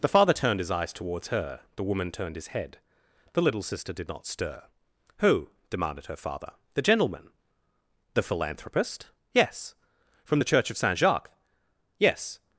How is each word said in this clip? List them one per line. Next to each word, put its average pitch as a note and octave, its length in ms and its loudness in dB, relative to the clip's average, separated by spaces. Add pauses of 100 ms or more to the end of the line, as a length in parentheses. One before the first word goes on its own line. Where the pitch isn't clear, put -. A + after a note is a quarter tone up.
The C#3+ 60 0
father G3 260 6
turned A2 300 2
his F2 100 -4
eyes F2 220 -2
towards F2 340 -6
her, D#2 340 -4 (140)
the G2+ 80 -6
woman F#2+ 280 -2
turned E2+ 260 -8
his E2 120 -12
head, F2 300 -8 (540)
the F3 80 2
little A2+ 220 0
sister - 300 -8
did E2+ 160 -8
not - 180 -10
stir. - 360 -8 (560)
"Who?" C#3+ 300 2 (200)
demanded D#2 360 -4
her - 120 -10
father. - 360 -8 (220)
"The C#3+ 80 0
gentleman!" D3+ 480 2 (840)
"The G#2 100 2
philanthropist?" - 840 -4 (260)
"Yes." - 420 0 (480)
"From D3 180 0
the C#3+ 60 2
church C3 240 2
of A2+ 80 -6
Saint F#2 220 0
Jacques?" D3+ 320 2 (680)
"Yes." - 420 0 (180)